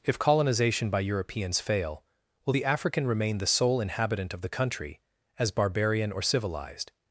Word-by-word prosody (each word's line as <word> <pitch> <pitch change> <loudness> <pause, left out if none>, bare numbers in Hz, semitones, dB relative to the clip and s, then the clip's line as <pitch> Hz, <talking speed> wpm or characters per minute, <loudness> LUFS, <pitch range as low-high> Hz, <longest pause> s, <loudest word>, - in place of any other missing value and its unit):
If 135 -4 0
colonization 120 -7 +3
by 100 0 0
Europeans 95 -1 -1
fail, 90 -8 -3 0.4
will 135 - +1
the 135 +1 +1
African 145 +1 0
remain 110 -2 0
the 100 - -5
sole 125 +7 +5
inhabitant 105 -2 -2
of 90 - -10
the 95 - -4
country 120 - -4 0.4
as 115 -4 +1
barbarian 105 +1 +1
or 95 0 -6
civilized 90 - -2
110 Hz, 160 wpm, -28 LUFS, 95-125 Hz, 0.4 s, sole